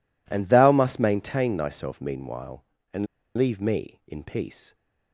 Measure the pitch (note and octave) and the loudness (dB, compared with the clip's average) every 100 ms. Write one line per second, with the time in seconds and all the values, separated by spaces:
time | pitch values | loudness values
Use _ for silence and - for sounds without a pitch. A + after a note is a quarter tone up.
0 | _ _ _ G2 F#2 B2 C#3 C#3+ B2+ - | _ _ _ -4 4 8 8 6 2 2
1 | A2 G2+ - C3+ B2+ F#2 D2 - C2+ C2 | 0 0 -2 -2 -2 -2 -4 -6 -10 -8
2 | C#2+ C2+ C2 B1 C2 C2 _ _ _ F#2+ | -8 -8 -8 -10 -10 -16 _ _ _ -6
3 | G2+ _ _ A#2 C3 G2 G#2 G2 - _ | -6 _ _ 0 0 0 0 -2 -4 _
4 | _ D2+ - A#2 D#2+ - - _ _ _ | _ -12 -8 -8 -8 -12 -18 _ _ _
5 | _ | _